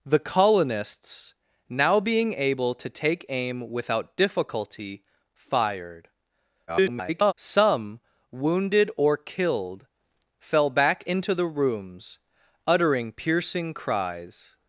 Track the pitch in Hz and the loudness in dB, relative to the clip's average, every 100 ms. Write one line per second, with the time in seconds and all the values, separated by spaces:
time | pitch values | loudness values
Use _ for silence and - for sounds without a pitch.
0 | 135 147 - - 202 208 143 107 104 - | 2 2 2 4 6 6 4 0 -4 -10
1 | - - - _ _ _ _ 131 151 208 | -12 -12 -14 _ _ _ _ 0 4 4
2 | 202 226 226 190 139 131 123 123 127 - | 4 0 0 0 0 2 0 -2 -8 -2
3 | 151 170 - 131 127 123 117 120 120 113 | -2 -2 -4 -4 -4 -6 -6 -6 -2 -4
4 | - - 196 - 151 113 104 - 101 98 | -4 0 0 0 -2 -4 -6 -8 -10 -12
5 | _ _ _ _ _ 127 107 101 87 85 | _ _ _ _ _ 0 2 -2 -10 -14
6 | _ _ _ _ _ _ - - 190 120 | _ _ _ _ _ _ -4 2 2 0
7 | 90 170 208 - - 202 214 143 104 113 | -6 0 0 0 0 4 4 2 -4 -12
8 | _ _ _ 127 147 180 196 208 208 - | _ _ _ -4 0 0 2 2 2 2
9 | 147 147 - - 180 120 92 95 _ _ | 2 2 -4 -4 -2 -2 -4 -10 _ _
10 | _ _ _ _ - 156 147 131 143 175 | _ _ _ _ 0 2 2 2 2 0
11 | - 185 180 180 175 147 139 110 95 90 | -2 -2 0 -2 -2 0 0 0 -8 -16
12 | - - _ _ _ _ - 175 165 131 | -18 -20 _ _ _ _ 0 2 4 2
13 | 113 - 160 165 - 180 165 156 - 107 | -2 -6 -2 -2 -2 -6 -6 -8 -2 -2
14 | 90 87 87 - - _ | -2 -6 -12 -16 -20 _